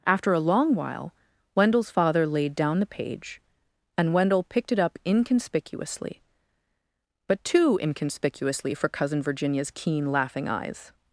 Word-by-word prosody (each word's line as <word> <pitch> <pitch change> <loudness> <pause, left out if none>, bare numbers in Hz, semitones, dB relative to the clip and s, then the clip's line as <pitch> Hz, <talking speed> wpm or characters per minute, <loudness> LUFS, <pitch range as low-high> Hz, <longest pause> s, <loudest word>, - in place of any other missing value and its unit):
After 190 +1 +3
a 170 - +3
long 200 - +3
while, - - -7 0.4
Wendell's 215 +3 +4
father 165 -2 +3
laid 145 -2 -1
down 155 +2 +1
the 205 - +2
page, - - -10 0.6
and 170 -1 +2
Wendell 185 +1 +4
picked 240 +7 -3
it 240 - +2
up 170 -3 +1
inconspicuously. 240 +6 -1 1.1
But - - 0
too 330 - +4
inconspicuously 140 -2 -3
for 155 - -1
Cousin 145 0 -2
Virginia's 140 0 -2
keen 150 -5 -2
laughing 135 -3 -1
eyes. - - -6
165 Hz, 135 wpm, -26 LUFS, 145-195 Hz, 1.1 s, Wendell's